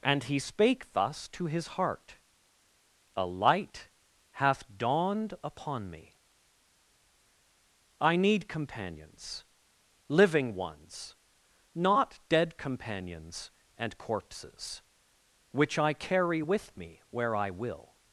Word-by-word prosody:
And 140 0 +4
he 140 +3 0
spake 215 - +2
thus 145 - 0
to 180 - -6
his 165 -1 -4
heart: - - -2 1.0
A 95 -1 -1
light 90 +1 +2 0.4
hath 135 0 +3
dawned 180 - 0
upon 145 - -7
me: 80 0 -18 1.8
I 155 +3 +6
need 195 +1 +4
companions 95 - -9 0.6
living 150 - +6
ones; 80 -5 -9 0.6
not 195 +10 +4
dead 165 0 +4
companions 95 - -8 0.3
and - - -5
corpses, - - -7 0.7
which 150 +5 +2
I 150 -1 +4
carry 175 +1 +1
with 190 +7 -1
me 85 -3 -15
where 120 -2 -1
I 100 -1 -1
will. 120 +7 -9
140 Hz, 105 wpm, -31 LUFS, -, 1.8 s, I